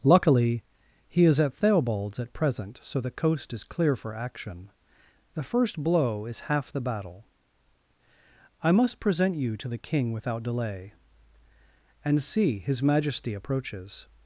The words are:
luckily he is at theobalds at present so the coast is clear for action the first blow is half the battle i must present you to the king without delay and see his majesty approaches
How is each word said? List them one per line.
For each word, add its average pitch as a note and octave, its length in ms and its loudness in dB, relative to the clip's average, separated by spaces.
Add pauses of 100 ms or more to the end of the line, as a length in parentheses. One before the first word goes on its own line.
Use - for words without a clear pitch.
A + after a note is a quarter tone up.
luckily B2+ 600 4 (440)
he F3 180 4
is D3+ 140 6
at C#3+ 200 0
theobalds A#2 600 2
at A#2 140 -8
present A#2+ 480 -4
so - 200 -4
the B2 100 -6
coast D#3+ 420 -2
is A2+ 100 -8
clear D#3 320 0
for A2 200 -12
action G#2 560 -10 (640)
the D3 80 -4
first A#3+ 340 0
blow C#3 480 0
is A#2 160 -8
half D3 300 -2
the C#3 100 -4
battle G#2 440 -6 (1400)
i D#3+ 80 4
must A#3 280 2
present F#3 360 2
you A#2+ 220 -2
to - 100 -10
the A#2+ 100 -4
king B2+ 340 -2
without A2+ 320 -4
delay A2 500 -4 (1080)
and D3 200 2
see D#3 360 2
his B2+ 220 -2
majesty C#3+ 520 0
approaches G2+ 760 -8 (180)